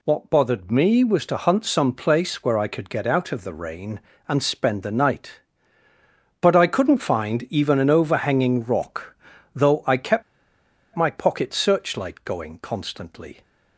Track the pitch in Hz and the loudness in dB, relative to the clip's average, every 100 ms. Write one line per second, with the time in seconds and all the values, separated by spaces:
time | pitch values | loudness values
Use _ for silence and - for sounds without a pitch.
0 | - 151 - 151 120 117 90 120 180 240 | 0 -2 2 2 4 -2 0 2 4 4
1 | 247 190 - - - 202 - - 135 123 | 4 0 -2 -2 0 0 0 0 0 0
2 | - 156 180 - 131 110 104 - 98 110 | 0 0 0 -4 -2 0 -2 -6 -8 -4
3 | 107 160 - 123 95 78 82 82 101 104 | 0 -2 -2 -8 -8 -8 -10 -8 -10 -10
4 | _ _ - 143 - - 127 101 101 113 | _ _ -4 -2 -2 -2 -2 -2 -4 0
5 | 143 - - - _ _ _ _ _ _ | 0 -2 -12 -20 _ _ _ _ _ _
6 | _ _ _ _ 175 170 175 - 269 269 | _ _ _ _ 4 6 4 2 2 2
7 | - 117 107 117 120 151 147 139 135 160 | 2 -2 0 -4 -2 -2 2 2 4 4
8 | 156 156 135 135 127 123 113 107 - - | 2 0 0 0 2 0 0 -2 -2 -12
9 | - _ - - _ - 143 147 - 131 | -16 _ -20 -20 _ 0 2 2 0 -2
10 | - - _ _ _ _ _ _ _ - | 0 -2 _ _ _ _ _ _ _ -4
11 | 160 - 180 - 131 - - 196 - - | -4 0 -2 0 -6 -2 0 0 -2 -8
12 | 90 - - 90 78 80 - 110 - - | -10 -10 -8 -8 -8 -14 -8 -8 -8 -12
13 | 85 - 85 - _ _ _ | -16 -14 -18 -20 _ _ _